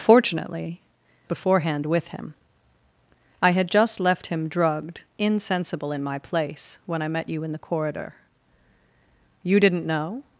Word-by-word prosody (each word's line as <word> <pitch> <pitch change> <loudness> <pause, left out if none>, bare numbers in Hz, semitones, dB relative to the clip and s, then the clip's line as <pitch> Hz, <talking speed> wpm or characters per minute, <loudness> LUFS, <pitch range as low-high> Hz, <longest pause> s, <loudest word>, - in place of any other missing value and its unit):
Fortunately 160 - +4 0.4
beforehand 160 -6 0
with 170 0 0
him. 150 - -12 1.1
I 180 - +8
had 185 0 +2
just 220 +3 +3
left 180 -1 +2
him 160 -2 -3
drugged, 160 0 -1 0.2
insensible 185 -8 -1
in 140 -1 -4
my 140 0 -4
place, 150 -3 -4
when 165 -2 -3
I 155 - -2
met 165 +1 -3
you 155 -1 -4
in 160 -1 -5
the 155 - -6
corridor.... 155 -2 -4 1.3
You 195 +3 +4
didn't 190 -4 +5
know?" 160 - -3
165 Hz, 140 wpm, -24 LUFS, 155-185 Hz, 1.3 s, I